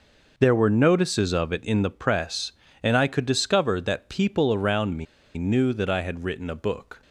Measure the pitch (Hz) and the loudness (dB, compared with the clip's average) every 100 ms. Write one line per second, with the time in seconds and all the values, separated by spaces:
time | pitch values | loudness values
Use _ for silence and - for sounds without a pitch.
0 | _ _ _ _ 131 117 110 107 151 180 | _ _ _ _ 4 6 4 6 4 4
1 | 180 - 95 87 80 87 - 104 98 - | 2 0 0 0 -2 -4 -2 0 0 -2
2 | - 98 80 - - _ _ _ 110 120 | -2 -2 -4 -8 -10 _ _ _ 0 0
3 | 135 143 123 127 - 196 143 92 87 98 | 0 -2 -2 -2 0 0 0 -2 -2 -6
4 | _ - 196 175 139 104 101 104 104 82 | _ -4 -2 0 0 0 0 0 -2 -4
5 | 80 _ _ 85 90 120 131 113 95 92 | -8 _ _ -6 0 2 0 0 -2 -2
6 | 90 85 90 - 87 80 104 - - - | -4 -6 -8 -8 -8 -6 -6 -8 -12 -20
7 | _ | _